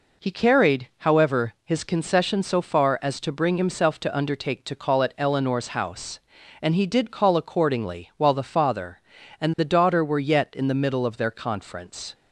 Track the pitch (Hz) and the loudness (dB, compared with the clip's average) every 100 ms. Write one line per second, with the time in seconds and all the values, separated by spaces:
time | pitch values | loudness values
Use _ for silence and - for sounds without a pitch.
0 | _ _ 196 - 233 269 175 135 127 _ | _ _ -10 0 4 6 4 2 -4 _
1 | 160 156 156 131 117 _ - 160 - 170 | 2 4 4 2 -2 _ -6 -6 -2 -4
2 | - 180 180 196 190 180 - 156 139 135 | 0 0 0 -4 0 -2 0 2 2 0
3 | 139 - - 139 165 180 185 - 160 - | -4 -6 -8 -2 -2 0 -2 2 0 0
4 | - 143 143 143 - 127 - - - 131 | -4 -4 -4 -4 -4 -6 -8 -8 0 2
5 | 127 - 143 143 131 123 - - 92 87 | 0 0 -2 0 0 -2 -4 -6 -6 -8
6 | - - _ - - - 160 170 190 240 | -14 -16 _ -20 -20 -6 -2 0 0 0
7 | 226 - 202 170 - 180 156 123 101 87 | -2 0 2 2 -2 0 0 0 -4 -8
8 | 87 _ 147 135 127 170 143 104 90 - | -14 _ 2 2 -2 0 0 -2 -8 -14
9 | _ - - - 156 160 151 175 180 170 | _ -20 -20 -6 -4 -2 2 2 4 2
10 | 151 147 139 147 131 - 135 135 139 127 | 0 -2 2 0 0 -2 -2 0 0 0
11 | 123 110 113 - 120 101 - 90 90 - | -2 -2 -4 -4 -6 -6 -8 -14 -14 -16
12 | - - _ | -16 -18 _